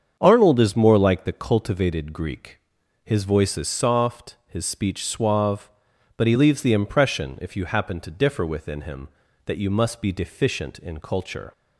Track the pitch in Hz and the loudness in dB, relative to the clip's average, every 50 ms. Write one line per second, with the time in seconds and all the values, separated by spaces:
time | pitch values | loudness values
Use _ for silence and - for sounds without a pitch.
0 | _ _ _ _ - 180 226 247 214 175 139 120 117 101 - 113 110 110 110 101 | _ _ _ _ 6 6 6 8 6 6 6 4 4 2 2 4 6 6 6 6
1 | 98 98 92 92 - - - _ - - 123 110 - - 98 90 95 90 80 82 | 6 4 2 2 -4 -10 -10 _ -4 -2 -2 -2 0 -4 -4 -2 -2 -2 -2 -4
2 | 76 76 78 - 82 78 64 - - - - _ _ _ _ _ _ _ _ _ | -8 -8 -8 -8 -6 -6 -6 -10 -14 -20 -20 _ _ _ _ _ _ _ _ _
3 | _ - 113 104 95 98 101 101 98 - - - 76 - - - - 120 120 120 | _ -2 -2 -2 0 2 2 4 4 2 0 -6 -6 -6 -4 -2 0 0 2 2
4 | 120 120 - - - - _ _ _ _ - 85 85 - - _ 107 98 92 - | 0 -2 -4 -10 -20 -20 _ _ _ _ -10 -8 -8 -8 -6 _ -4 -4 -4 -4
5 | - - - - 117 107 104 104 104 104 101 101 - _ _ _ _ _ _ _ | -8 -8 -4 -2 0 0 2 2 0 0 -2 -4 -10 _ _ _ _ _ _ _
6 | _ _ _ - 113 113 117 123 147 151 143 - - 127 110 101 101 - - 147 | _ _ _ 0 2 2 4 4 4 4 2 2 0 2 2 2 0 0 2 0
7 | 139 - - - 78 67 67 - - - - 101 87 - - 107 95 - 95 85 | 2 2 0 -6 -8 -10 -10 -12 -14 -10 -8 -8 -6 -4 -4 -4 -4 -4 -10 -10
8 | - - 80 95 139 143 - - 90 78 78 76 - - 76 73 71 80 69 67 | -10 -14 -4 -2 -2 -2 0 -4 -6 -4 -6 -8 -8 -10 -10 -10 -10 -12 -12 -14
9 | 69 - _ _ _ _ _ _ _ - 85 82 101 98 98 107 117 113 - - | -16 -18 _ _ _ _ _ _ _ -10 -6 -4 -4 -2 0 0 -2 -2 -4 -4
10 | - 101 87 - 85 - - - 139 127 - - 78 64 - - 78 85 80 73 | -6 -4 -4 -4 -8 -10 -4 -2 -2 -2 -2 -6 -10 -12 -12 -14 -14 -12 -12 -12
11 | - - - 95 - - - - 50 - _ _ _ _ _ | -10 -6 -6 -6 -6 -8 -14 -14 -14 -16 _ _ _ _ _